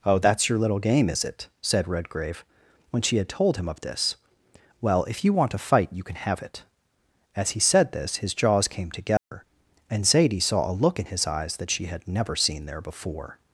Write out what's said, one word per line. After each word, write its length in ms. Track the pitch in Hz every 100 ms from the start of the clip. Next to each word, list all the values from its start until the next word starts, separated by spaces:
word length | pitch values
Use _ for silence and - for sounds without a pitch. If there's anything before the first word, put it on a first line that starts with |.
"Oh, 140 | 101 95
that's 320 | 101 107 -
your 80 | 113
little 220 | 110 101
game, 300 | 107 120 208
is 140 | -
it!" 240 | - - - _
said 260 | - 104 85
Redgrave, 560 | 87 85 78 78 85 - _ _ _ _
when 140 | 123
she 140 | - 113
had 120 | 95
told 280 | - 190 123
him 120 | 87
of 120 | 76
this. 340 | 67 - - - _ _ _ _ _ _
"Well, 220 | 113 92
if 200 | - 117
you 80 | 196
want 220 | 196 135
a 60 | -
fight, 340 | - 127 87
you 100 | 90
can 120 | -
have 260 | 87 - 92
it." 220 | - - - _ _ _ _ _ _
As 160 | - 98
he 80 | 110
said 320 | - 190 180
this, 260 | - 73 -
his 160 | 190
jaws 340 | - 113 101 -
came 240 | - 85
together, 540 | - - 107 _ 87 _ _ _ _ _
and 140 | 110
Zaidie 380 | 95 151 156 98
saw 280 | - 101 80
a 100 | 92
look 200 | 160 180
in 60 |
his 220 | - 87 -
eyes 300 | 78 80 -
that 140 | 87
she 140 | -
had 220 | 85 85 -
never 280 | 95 117
seen 300 | 76 - 76
there 160 | 73 76
before. 600 | 80 - 92 78 - - _